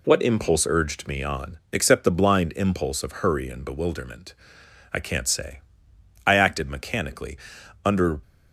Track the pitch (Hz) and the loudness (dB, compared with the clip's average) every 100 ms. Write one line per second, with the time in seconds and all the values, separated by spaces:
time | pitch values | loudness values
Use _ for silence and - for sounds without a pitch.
0 | - 165 123 110 - 80 - 82 73 - | 4 4 4 0 2 2 2 0 0 -6
1 | - 69 67 69 67 87 _ - - 127 | -8 -6 -4 -6 -8 -14 _ -2 4 4
2 | 98 87 101 98 82 - 98 90 71 69 | 4 2 4 4 0 0 -2 0 -4 -4
3 | 71 - 98 73 64 62 69 69 85 76 | -8 -2 0 0 -4 -10 -10 -4 -4 -4
4 | 64 57 - - - - - - - - | -10 -16 -20 -20 -20 -20 -20 -20 -8 -8
5 | - 67 64 - 50 - _ _ _ - | -4 -4 -2 -4 -6 -16 _ _ _ -20
6 | - - - 98 95 - 71 67 - 113 | -20 -2 4 6 6 2 -6 -8 -6 -6
7 | 71 65 64 69 - - - - 104 101 | -6 -10 -12 -12 -18 -20 -20 -2 0 2
8 | 87 73 - _ _ | 2 0 -8 _ _